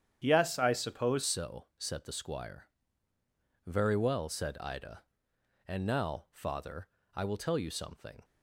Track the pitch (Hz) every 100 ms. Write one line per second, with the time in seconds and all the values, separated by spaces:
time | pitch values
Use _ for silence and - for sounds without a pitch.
0 | _ _ 123 160 165 - 123 120 - -
1 | 123 135 - - 71 - - _ - 73
2 | - - - 71 57 50 - _ _ _
3 | _ _ _ _ _ _ - 87 104 104
4 | 117 135 78 - 87 71 71 67 - 57
5 | _ _ _ _ _ _ - 95 95 135
6 | 87 71 - - - 71 - 82 - _
7 | _ - 101 104 - 165 85 - 80 82
8 | - - - _